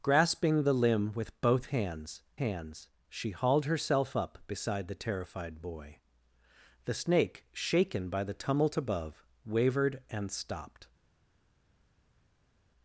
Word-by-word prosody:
Grasping 155 +1 +5
the 140 0 +5
limb 115 -4 +3
with 115 -1 -6
both 125 +2 +4
hands 85 - -4
hands, 85 - -5 0.2
she - - -5
hauled 135 +4 +3
herself 145 -3 +1
up - - -3
beside 100 -3 -3
the 100 - -7
terrified 90 -5 -6
boy. 75 -4 -11 0.8
The - - -2
snake, - - +2
shaken 165 - +1
by 95 +2 -1
the 100 0 -6
tumult 150 +2 +1
above, 95 - -3 0.2
wavered 130 +4 +2
and 100 -3 -5
stopped. 100 - -8
115 Hz, 115 wpm, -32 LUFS, 90-140 Hz, 0.8 s, Grasping